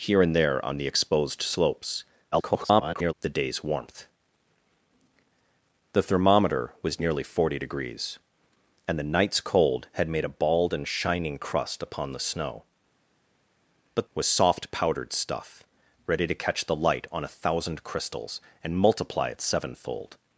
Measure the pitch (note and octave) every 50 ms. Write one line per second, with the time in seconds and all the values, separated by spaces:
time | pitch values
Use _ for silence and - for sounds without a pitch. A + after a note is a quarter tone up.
0 | - - G2+ F#2+ F2+ E2 D#2+ E2 D#2+ D2 C2+ C2 - B1 C#2+ C#2+ C#2 C2+ - -
1 | - _ D#2+ D2+ D2+ C2+ - - - - - F#2 E2+ D2 - - - - - -
2 | - _ _ _ _ _ - D#2 - - - - - - G#2 G#2+ - D#2+ E2+ -
3 | F2 E2+ D#2 _ - D#2 C#2+ D#2 C#2 B1+ B1 - - D2+ D2+ C#2+ A#1+ - - -
4 | - _ _ _ _ _ _ _ _ _ _ _ _ _ _ _ _ _ _ _
5 | _ _ _ _ _ _ _ _ _ _ _ _ _ _ _ _ _ _ - G#2
6 | F#2 - G2 F#2 F#2 F#2+ G2 G#2 G2+ D#2+ D#2 B1+ B1 - - _ - E2 D2 -
7 | E2+ E2+ D#2 C#2+ C2+ - - - E2 D#2 C#2+ C2+ C2+ - - C#2+ C2 B1 A1+ A1
8 | - - - - _ _ _ _ _ _ _ _ _ _ _ _ _ - E2 D#2
9 | C#2+ D2 D#2 F2 G2 G2+ - - - - - F#2+ E2 C#2+ B1+ B1 - - - -
10 | F2 D#2+ D#2+ D#2 D2+ D2+ C#2 _ D2+ D2+ E2 E2+ F2 F2 E2+ D2+ C#2+ - - -
11 | - F#2 F2 F2+ E2+ D#2 C#2+ C2+ - - - D#2+ B1+ - - - - - - -
12 | D2 C#2 C2 B1+ - - - E2 D#2 C2+ A#1 - _ _ _ _ _ _ _ _
13 | _ _ _ _ _ _ _ _ _ _ _ _ _ _ _ _ _ _ _ A#2+
14 | G#2+ _ _ - - - - - G2+ F2+ E2+ - - - - - F2 E2 D2+ C#2
15 | B1 - - - - - - - - - - - - _ _ _ _ _ _ _
16 | _ - E2 D#2+ F2 D#2+ D#2 - - - - - - - E2 D2+ D#2 D#2+ C#2+ C2
17 | - - E2 E2 D2 C2+ - _ - D#2 E2 E2+ E2 F2 D#2+ D2 _ - - D#2+
18 | - - - A1+ A1+ - - - _ - _ _ - E2 E2+ F#2 G2 G#2+ A2 -
19 | - - - - C2 B1 A#1+ - - - - D#2 C#2 B1+ B1 - - C2 B1 G#1+
20 | G1+ - - _ _ _ _